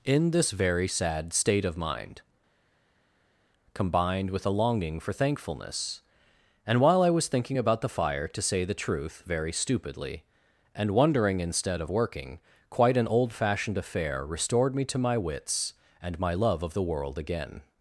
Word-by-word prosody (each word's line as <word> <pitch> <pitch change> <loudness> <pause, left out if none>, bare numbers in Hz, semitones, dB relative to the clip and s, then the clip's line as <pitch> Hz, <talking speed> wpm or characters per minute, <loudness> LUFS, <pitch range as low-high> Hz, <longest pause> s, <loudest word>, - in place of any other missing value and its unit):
In 150 +5 +3
this 170 -1 +4
very 90 -3 +1
sad 85 -3 -2
state 100 +4 +4
of 90 -3 -3
mind, 80 -2 -6 1.5
combined 90 +1 0
with 95 0 -4
a - - +3
longing 100 -7 0
for 105 - -5
thankfulness, 140 +7 -3 0.6
and 115 +3 +3
while 180 +6 +7
I 175 - +6
was 165 -2 +3
thinking 130 0 -1
about 115 -2 +2
the - - -2
fire 70 0 -2
to - - -8
say 90 - +2
the - - -3
truth, - - -5
very 80 -2 -3
stupidly, 85 - -3 0.5
and 105 0 -1
wondering 105 - +4
instead 85 +1 -1
of 80 - -6
working 85 - -3 0.3
quite 125 +1 +4
an 120 -2 +3
old 115 +2 +2
fashioned 105 -2 -1
affair 75 -7 -3
restored 120 - +1
me 135 - +1
to 130 0 -3
my 120 -1 +1
wits 115 - -2 0.3
and 85 0 -8
my 90 -2 -1
love 100 -1 +1
of 85 -2 -5
the 100 - -1
world 70 -6 -4
again. - - -7
100 Hz, 165 wpm, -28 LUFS, 85-120 Hz, 1.5 s, while